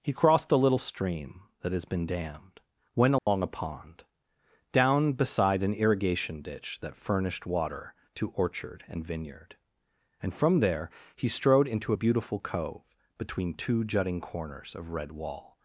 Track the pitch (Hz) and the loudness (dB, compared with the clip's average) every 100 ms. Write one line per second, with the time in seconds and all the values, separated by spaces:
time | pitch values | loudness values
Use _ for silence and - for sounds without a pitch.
0 | - 135 160 156 - 135 135 131 - - | -4 4 6 6 4 4 6 4 -2 -4
1 | 95 82 67 87 - _ 90 90 - 92 | -2 -2 -6 -14 -20 _ -2 -2 -2 -2
2 | 82 87 80 76 - - _ _ _ - | -2 -2 -4 -10 -18 -20 _ _ _ 2
3 | 127 139 104 98 87 - 80 71 78 80 | 4 4 2 2 0 -4 -8 -8 -16 -20
4 | _ _ _ _ _ _ _ 131 131 143 | _ _ _ _ _ _ _ 4 4 4
5 | 151 123 127 - 98 98 98 101 110 101 | 2 2 0 2 2 2 0 2 2 2
6 | 95 87 - 78 73 73 - - 80 69 | 0 0 -4 -8 -10 -12 -12 -10 -12 -10
7 | - 98 92 - - 87 78 73 - _ | -2 0 0 -4 -4 -2 -2 -6 -14 _
8 | _ - 101 - 90 - - - - 82 | _ -6 -6 -2 -2 -4 -12 -14 -10 -10
9 | 80 80 78 67 80 - _ _ _ _ | -6 -8 -8 -14 -20 -20 _ _ _ _
10 | _ _ 95 - 156 180 101 78 85 - | _ _ -8 2 2 4 2 0 -6 -14
11 | - - 117 - 139 135 139 110 - 101 | -20 -4 -2 2 6 6 4 -2 -2 0
12 | 113 113 - 104 - 87 76 - _ _ | 2 2 -2 -6 -4 -4 -6 -8 _ _
13 | _ - - - 90 80 - 117 110 110 | _ -10 -6 -4 -4 -4 -2 -2 0 0
14 | 92 87 - 87 78 67 - - 85 82 | 0 -4 -6 -8 -8 -12 -14 -12 -8 -6
15 | 73 78 78 69 - _ | -8 -8 -8 -10 -16 _